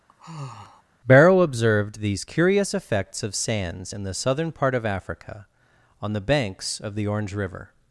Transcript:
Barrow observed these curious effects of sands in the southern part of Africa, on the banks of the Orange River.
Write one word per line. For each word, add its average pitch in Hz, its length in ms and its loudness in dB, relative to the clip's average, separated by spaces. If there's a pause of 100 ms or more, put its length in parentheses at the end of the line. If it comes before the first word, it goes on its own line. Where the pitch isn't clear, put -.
(1040)
Barrow 165 360 8
observed 110 580 0
these 104 240 -2
curious 196 540 0
effects - 480 -4
of 104 100 -6
sands 92 580 -4
in 101 140 -8
the 95 100 -4
southern 143 380 -2
part 131 240 -2
of 113 100 -2
Africa, 101 600 -6 (580)
on 104 80 -4
the 107 100 -2
banks 107 600 -2
of 104 140 -8
the 104 120 -2
Orange 104 280 -4
River. 95 360 -6 (200)